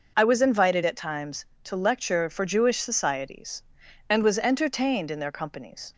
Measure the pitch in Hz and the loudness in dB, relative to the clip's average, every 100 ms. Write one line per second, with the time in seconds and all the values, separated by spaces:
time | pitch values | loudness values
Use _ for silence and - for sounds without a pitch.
0 | _ - 220 240 262 208 185 180 165 - | _ 2 4 4 4 4 4 4 0 -2
1 | 165 151 147 143 - _ - 190 196 247 | -6 -6 -8 -10 -16 _ -8 -2 0 0
2 | - 175 165 - 185 202 240 233 - 226 | -2 -2 -2 -4 -2 2 2 0 -4 -2
3 | 147 135 139 - - - _ - - - | -2 -4 -8 -12 -16 -16 _ -20 -20 -20
4 | _ 214 214 202 240 262 311 - 269 240 | _ 4 4 2 0 0 -2 0 0 0
5 | 151 151 143 - 151 143 104 - - | -4 -6 -6 -6 -8 -8 -16 -16 -18